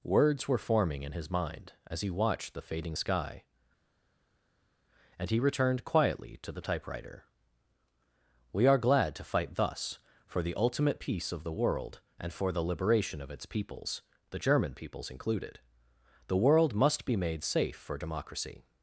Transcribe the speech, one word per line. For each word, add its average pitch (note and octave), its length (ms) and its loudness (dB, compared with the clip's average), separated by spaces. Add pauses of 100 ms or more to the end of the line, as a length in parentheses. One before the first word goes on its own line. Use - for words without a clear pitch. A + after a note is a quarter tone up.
Words C3+ 440 2
were C3 100 2
forming F2 460 2
in C#2+ 80 -6
his D#2 180 -6
mind D#2+ 440 -4 (120)
as - 160 -6
he G2+ 80 -2
watched F#2+ 460 -2
the D#2+ 60 -6
fading D#2+ 360 -4
sky, - 480 -4 (1800)
and F#2 100 -2
he A2+ 100 4
returned B2+ 440 2
quietly F#2 580 2
to - 100 -8
the F2 100 -8
typewriter: C#2 640 -6 (1300)
"We G2+ 140 4
are C3+ 140 8
glad A#2 380 4
to - 120 -10
fight E2 240 0
thus - 460 -2 (260)
for - 160 -2
the E2+ 140 0
ultimate C3 420 2
peace - 340 -4
of D#2+ 120 -6
the E2 100 -4
world D#2+ 480 -2 (180)
and F2 140 -6
for F#2+ 180 0
the E2+ 120 0
liberation F2+ 580 2
of C#2 80 -10
its D2 160 -10
peoples, - 560 -6 (300)
the F#2 100 -6
German A#2+ 320 2
peoples C2+ 380 -10
included... E2 480 -4 (680)
The F#2 120 0
world D3 360 6
must B2+ 320 2
be B2 100 2
made E2 280 0
safe - 320 0
for - 200 -8
democracy." - 680 -6 (200)